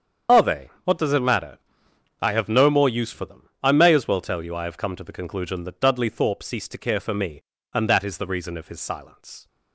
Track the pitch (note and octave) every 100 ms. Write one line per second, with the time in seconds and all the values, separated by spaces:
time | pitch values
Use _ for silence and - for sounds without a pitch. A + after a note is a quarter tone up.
0 | _ _ - A#3+ A2+ D2 C2+ _ - F3
1 | D3 C#3 B2+ G#2+ D2+ - _ _ _ _
2 | _ _ A2 G#2+ G#2 A2+ D3 D3 C#3 A#2
3 | A#2 - F#2 - _ _ C3+ C#3+ F3 D3+
4 | B2 F#2+ - F2+ E2+ E2+ F2 - G2+ F2+
5 | E2+ - F2 G2 F2 F2+ F2 - C3+ B2
6 | A#2 - B2 G2+ - A2 - - B2 G#2
7 | - G2+ F#2 D2+ _ _ _ A2+ A2 G#2
8 | G2+ F2+ F#2 F#2 E2+ E2+ - F2 - D2+
9 | C#2 _ - - _ _ _